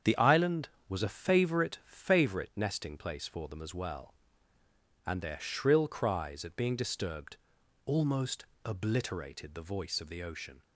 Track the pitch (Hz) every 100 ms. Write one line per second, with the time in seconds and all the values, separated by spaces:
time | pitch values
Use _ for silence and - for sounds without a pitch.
0 | - - 123 160 175 170 - _ _ 95
1 | 107 - - 185 180 165 165 - _ -
2 | - 185 135 95 - - 104 - 78 73
3 | 85 76 - 85 76 78 78 87 90 71
4 | 65 _ _ _ _ _ _ _ _ _
5 | - 92 82 73 - - 135 156 151 -
6 | 113 90 76 73 85 - 120 123 120 -
7 | 95 78 71 - _ _ _ _ - 151
8 | 151 135 131 - - _ - 92 107 120
9 | - 90 69 - 76 76 80 98 82 -
10 | 78 85 87 80 - 67 _